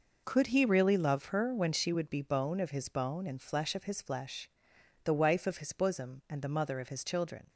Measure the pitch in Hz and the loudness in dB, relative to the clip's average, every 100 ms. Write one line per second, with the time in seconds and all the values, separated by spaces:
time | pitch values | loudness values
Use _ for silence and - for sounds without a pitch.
0 | _ _ - 254 269 254 254 190 190 202 | _ _ 0 2 4 4 6 6 6 6
1 | 151 139 - 196 240 247 170 156 - 170 | 4 2 0 -2 0 0 0 0 0 -2
2 | 156 147 139 139 139 185 180 139 - 139 | -2 -6 -2 0 0 -2 -2 -4 -4 -2
3 | 131 160 185 131 - 147 160 190 - 196 | -2 -4 -6 -8 -4 -4 -2 -6 -6 -8
4 | - 127 135 - - _ _ _ _ _ | -4 -6 -6 -12 -14 _ _ _ _ _
5 | - 151 156 175 196 - 147 - 190 175 | -2 4 4 4 0 -6 -12 -2 -2 -2
6 | 127 131 _ 147 139 151 151 131 127 135 | -10 -14 _ -6 -2 -2 -2 -4 -6 -8
7 | - 175 170 - - | -4 -2 -2 -6 -14